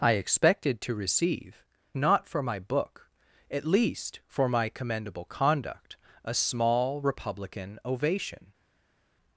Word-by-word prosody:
I 120 - +7
expected 135 - +4
to 120 - -3
receive, 100 -4 0 0.3
not 140 +3 +4
for 145 -4 -2
my 120 -6 -3
book, 95 - -3 0.4
at 140 +1 -4
least 200 +8 +1
for 135 -2 +1
my 120 -2 +2
commendable 110 -6 -6
conduct, 140 - -1 0.3
a - - -4
small 120 +4 +2
republican 100 -6 -5
ovation. 150 - -2
125 Hz, 115 wpm, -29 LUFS, 110-140 Hz, 0.4 s, I